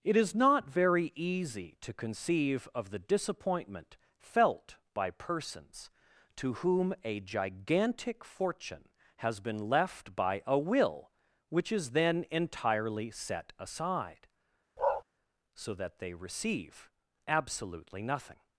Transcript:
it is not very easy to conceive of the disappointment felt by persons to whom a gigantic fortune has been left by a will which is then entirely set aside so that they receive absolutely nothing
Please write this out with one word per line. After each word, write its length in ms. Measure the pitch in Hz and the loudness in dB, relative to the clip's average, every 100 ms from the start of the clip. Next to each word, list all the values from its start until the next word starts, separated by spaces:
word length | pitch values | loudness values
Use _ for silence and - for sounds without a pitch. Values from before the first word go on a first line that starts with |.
it 120 | - | 4
is 180 | 220 196 | 4 4
not 360 | 208 262 285 143 | 4 4 4 2
very 420 | 175 180 175 165 | 2 4 4 0
easy 640 | 143 175 180 170 104 85 _ | -4 -2 -2 -4 -6 -10 _
to 120 | - | -12
conceive 720 | - 113 104 - 170 139 131 - | -6 -6 -4 0 2 2 0 -4
of 160 | 127 98 | -8 -6
the 100 | 101 | -10
disappointment 960 | - 202 - - 196 180 101 92 - - _ _ | 0 0 0 -4 -2 -2 -4 -12 -12 -20 _ _
felt 600 | - 233 208 92 - - _ | -2 6 6 4 -10 -20 _
by 180 | - 90 | -2 -2
persons 760 | - - 170 - 82 69 - - _ _ _ _ - | -4 -4 -4 -4 -12 -14 -18 -18 _ _ _ _ -4
to 160 | 131 | -2
whom 420 | 110 175 180 185 - | 0 2 4 2 -2
a 160 | 113 104 | -4 -6
gigantic 1040 | 95 104 95 92 98 170 226 240 247 226 | -2 -2 -2 -4 2 2 2 -2 -6 -8
fortune 640 | - - 190 - - - _ _ _ _ | -14 -2 -2 -2 -10 -12 _ _ _ _
has 220 | 117 104 | -4 -2
been 300 | 107 107 107 | -4 -4 2
left 460 | 143 185 - - | 2 2 -4 -8
by 260 | 95 92 98 - | -2 0 0 2
a 100 | 139 | 2
will 540 | 160 269 92 76 - _ _ _ _ | 4 4 2 0 -16 _ _ _ _
which 220 | 160 - | -2 0
is 200 | 214 139 | -2 0
then 340 | 139 170 170 - | 2 4 2 0
entirely 800 | 160 170 - 117 110 113 107 113 | -2 -2 0 2 2 0 -2 -6
set 420 | - - 87 - - | -8 -6 -6 -6 -14
aside 680 | 95 - 165 180 92 - _ _ _ _ _ - - - _ _ _ _ _ | -12 -6 -2 -2 -4 -12 _ _ _ _ _ 0 0 0 _ _ _ _ _
so 200 | - - | -12 -8
that 240 | 95 90 _ | -6 -6 _
they 140 | 92 | -10
receive 800 | 87 90 - 220 165 85 - - _ _ _ - | -8 -10 -4 -2 -2 -6 -16 -20 _ _ _ 0
absolutely 760 | 156 135 - 101 85 - 95 | 0 0 -8 -6 -8 -10 -8
nothing 360 | 113 139 - - _ | -4 -4 -6 -20 _